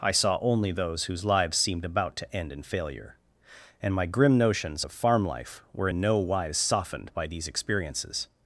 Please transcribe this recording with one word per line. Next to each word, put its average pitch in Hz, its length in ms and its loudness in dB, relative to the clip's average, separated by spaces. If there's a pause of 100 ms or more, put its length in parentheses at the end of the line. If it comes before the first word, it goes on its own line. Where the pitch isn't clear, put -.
I 101 100 2
saw 95 300 2
only 113 300 2
those 85 320 -2
whose 90 200 -4
lives 95 340 4
seemed 87 280 0
about 90 320 -2
to - 180 -10
end 82 160 -4
in 71 120 -10
failure, 78 540 -6 (640)
and 98 120 0
my 92 140 0
grim 127 300 6
notions 101 460 2
of - 120 -8
farm 117 320 4
life 62 360 -8 (120)
were 95 160 0
in 90 140 0
no 107 180 4
wise 90 400 -2
softened 90 560 -2
by 80 120 -2
these 82 220 -8
experiences. - 800 -4 (160)